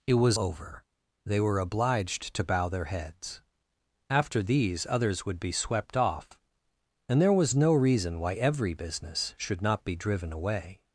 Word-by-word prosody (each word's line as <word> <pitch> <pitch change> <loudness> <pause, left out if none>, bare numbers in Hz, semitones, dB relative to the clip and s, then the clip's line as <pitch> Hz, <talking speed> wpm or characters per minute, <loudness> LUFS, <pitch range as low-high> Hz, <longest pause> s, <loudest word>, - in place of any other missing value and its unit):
It 125 - +5
was 120 -2 +5
over, 95 -3 -6 0.4
they 105 0 0
were 105 -2 +2
obliged 105 +1 -1
to - - -1
bow 90 -1 0
their 90 -3 -5
heads. 85 +1 -9 0.7
After 140 -5 +2
these 100 -6 +1
others 115 -7 0
would 95 -4 -5
be 90 -1 -4
swept - - -2
off, - - -1 0.7
and 130 +4 +4
there 195 +3 +6
was 170 -10 +4
no 155 +4 +5
reason 120 - +3
why 90 +2 -2
every 120 - 0
business 80 -1 -4
should 90 - -5
not 105 -1 0
be 95 -3 -4
driven 90 -2 -4
away. 95 +2 -5
100 Hz, 165 wpm, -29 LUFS, 90-125 Hz, 0.7 s, there